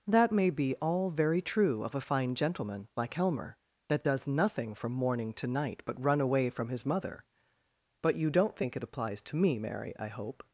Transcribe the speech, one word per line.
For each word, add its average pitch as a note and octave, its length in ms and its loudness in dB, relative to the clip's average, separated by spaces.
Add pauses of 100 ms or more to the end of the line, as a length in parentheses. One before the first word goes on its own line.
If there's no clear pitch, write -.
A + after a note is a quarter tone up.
"That A3+ 240 6
may G3 180 4
be C3+ 280 0
all F3 340 0
very D#3+ 300 2
true D#3 420 2
of A2 100 -4
a C#3 80 -2
fine C3 340 0
gentleman, A2+ 640 -2
like A#2 200 -4
Helmer, D3+ 440 -2 (320)
that D3 160 0
does C3+ 240 0
nothing C#3 480 0
from A#2+ 180 -6
morning B2 420 0
to - 120 -6
night C3 380 -2
but - 180 -6
run C#3+ 180 4
away C3 300 2
from A#2 180 -4
his B2 160 -6
mother; C3+ 400 -4 (760)
but D#3+ 160 2
you D#3 120 0
don't F3+ 280 2
think B2+ 180 -4
it - 80 -4
applies A2+ 400 -6
to - 140 -6
me, D#3+ 220 2
Mary, G#2+ 400 -6
I G#2+ 100 -6
hope!" G#2+ 340 -10 (100)